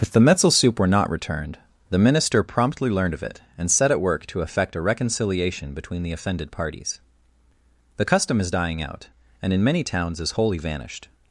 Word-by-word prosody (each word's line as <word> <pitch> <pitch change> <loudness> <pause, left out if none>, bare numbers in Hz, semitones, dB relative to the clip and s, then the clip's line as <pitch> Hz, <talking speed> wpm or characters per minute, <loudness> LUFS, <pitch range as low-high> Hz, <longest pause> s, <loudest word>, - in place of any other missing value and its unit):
If 110 - 0
the 115 - +4
metzel 180 +9 +7
soup 120 -6 +5
were 95 - +3
not 100 +1 +3
returned, - - -6 0.3
the 90 - +2
minister 130 0 +5
promptly 125 +5 -1
learned 95 -5 0
of - - -10
it - - -9 0.2
and 85 +1 -6
set 135 +10 +6
at - - +1
work 95 - -1
to - - -5
effect - - -3
a 80 - -4
reconciliation 95 - -2
between 85 +5 -9
the 85 -1 -6
offended 80 -2 -6
parties. - - -6 1.0
The - - 0
custom 175 - +2
is 90 -2 -4
dying 85 -3 -3
out, 75 -4 -10 0.3
and 95 - -1
in 95 +2 +2
many 155 +7 +2
towns 85 - -4
is 80 - -4
wholly 110 -6 0
vanished. 75 -5 -9
95 Hz, 195 wpm, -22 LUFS, 85-120 Hz, 1.0 s, metzel